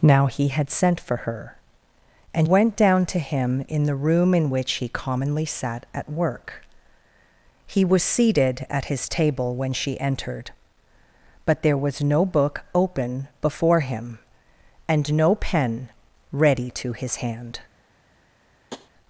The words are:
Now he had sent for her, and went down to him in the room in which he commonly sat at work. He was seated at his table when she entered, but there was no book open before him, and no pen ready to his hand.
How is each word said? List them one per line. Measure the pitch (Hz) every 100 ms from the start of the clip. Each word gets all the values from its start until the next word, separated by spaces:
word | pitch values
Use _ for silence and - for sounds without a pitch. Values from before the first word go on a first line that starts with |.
Now | 151 139
he | 139 - 139
had | 131 143
sent | - 180 175
for | - 120
her, | - 113 113 - _ _ _ _ _ _ -
and | 160
went | 160 190 226 -
down | 208 185 180
to | 175
him | 147 143 123 131 -
in | 151
the | 147
room | 135 147 170 180
in | 180 151
which | 131 127
he | - 120
commonly | - - 127 139 147 156
sat | - 123 117 -
at | 160 -
work. | 151 170 120 - - - - _ _ _ _ _ _ _ _
He | - 196
was | 185 180
seated | - - 233 165 131 127 -
at | 143 -
his | 139 -
table | - 156 135 123
when | 123 135
she | 127 - 131
entered, | 139 135 - 120 - - _ _ _ _ _ _ - - -
but | 156
there | 151 139
was | 143 -
no | 143 147 190
book | 160 143 - -
open | 180 185 - 123 127 139 _
before | 156 - 165 170
him, | 131 113 120 113 _ _ _ _ _ _ -
and | 151 147
no | 156 160 214
pen | - 170 127 113 127 _ _ _ _
ready | 139 151 131 123
to | - 123
his | 113 127 -
hand. | 123 113 120 - - _ _ _ _ _ _ _ _ _ _ - _ _